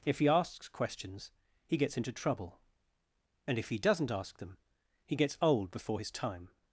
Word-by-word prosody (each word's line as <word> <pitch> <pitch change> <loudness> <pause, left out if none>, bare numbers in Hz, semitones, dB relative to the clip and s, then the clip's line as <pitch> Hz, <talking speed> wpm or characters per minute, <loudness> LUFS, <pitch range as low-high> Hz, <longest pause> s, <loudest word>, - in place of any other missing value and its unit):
If 145 -1 +1
he 150 - +6
asks 165 +4 +3
questions 95 +1 -6 0.4
he 165 - +2
gets 145 -2 +1
into 120 +1 -2
trouble, - - -3 0.9
and 120 - +1
if 110 - -3
he 115 - -1
doesn't 170 - +3
ask 95 -5 -5
them 90 +1 -13 0.5
he - - -2
gets 150 0 +2
old 130 - +4
before 110 +2 -4
his 110 - -6
time. 90 -8 -5
125 Hz, 180 wpm, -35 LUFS, 100-150 Hz, 0.9 s, he